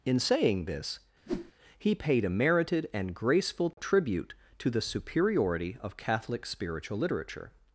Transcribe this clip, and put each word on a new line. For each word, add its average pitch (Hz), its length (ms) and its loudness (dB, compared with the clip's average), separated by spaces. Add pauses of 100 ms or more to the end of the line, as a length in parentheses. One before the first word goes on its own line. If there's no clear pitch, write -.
In 127 140 4
saying 123 480 2
this, 78 340 -6 (760)
he 208 180 2
paid 131 300 2
a 90 60 0
merited 160 640 2
and 95 200 -4
graceful 170 640 2
tribute 131 540 0 (260)
to 131 120 0
the 113 100 0
superiority 104 1000 0
of - 180 -10
Catholic 117 480 -2
spiritual 85 500 -6
literature. 107 560 -4 (220)